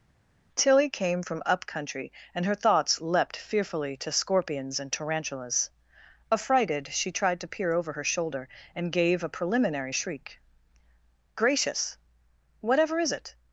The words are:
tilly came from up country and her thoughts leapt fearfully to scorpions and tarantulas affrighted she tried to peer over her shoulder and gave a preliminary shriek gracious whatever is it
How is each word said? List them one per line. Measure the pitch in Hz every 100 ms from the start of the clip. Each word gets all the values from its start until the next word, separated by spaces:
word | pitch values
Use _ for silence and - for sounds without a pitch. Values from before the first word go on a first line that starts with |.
| _ _ _ _ _
tilly | - 269 269 294
came | - 185 180
from | 180 165 -
up | 180 -
country | 160 147 135 131 - -
and | 180
her | 180 208
thoughts | 226 175 - -
leapt | 165 175 - -
fearfully | - 214 196 165 143 135
to | -
scorpions | - - 190 170 143 135 135
and | 139
tarantulas | - 151 160 151 135 123 - - _ _ - - - _
affrighted | 214 - 262 202 147 139
she | - -
tried | - 190 175
to | 180
peer | - 180
over | 170 165
her | 147
shoulder | 143 - 165 139 131 - - 175
and | 175
gave | 175 170 175
a | 165
preliminary | - 175 240 214 147 131
shriek | 131 196 143 - - _ _ _ _ _ _ _ _ _
gracious | - 226 277 - - - - _ _ _ _ _ _
whatever | 214 269 311 330
is | 320
it | 151 - _ _